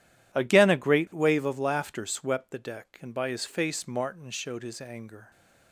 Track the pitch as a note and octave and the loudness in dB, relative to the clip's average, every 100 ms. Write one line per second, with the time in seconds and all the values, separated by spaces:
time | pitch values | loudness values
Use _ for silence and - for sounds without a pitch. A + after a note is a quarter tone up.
0 | _ _ _ C3+ B2+ G3 G3+ D#3 B2+ D3 | _ _ _ -4 6 8 8 6 4 4
1 | E3 E3 D#3 D3+ C#3 C3 C3+ D3 - - | 4 2 4 4 0 -2 -2 -2 -4 -10
2 | G2+ - C3 C3 _ B2 A#2 A2+ - - | -8 -6 -2 -4 _ -12 -10 -14 -16 -18
3 | B2+ A#2+ C3 A#2+ - - D#3+ - - B2 | -10 -6 -4 -4 -6 -4 -4 -4 -6 -4
4 | C3 F3 C3+ - C#3 A#2+ A#2+ A2+ B2+ A#2 | -4 -8 -12 -10 -8 -8 -10 -12 -14 -14
5 | A2 G#2+ A2+ _ _ _ _ | -14 -18 -20 _ _ _ _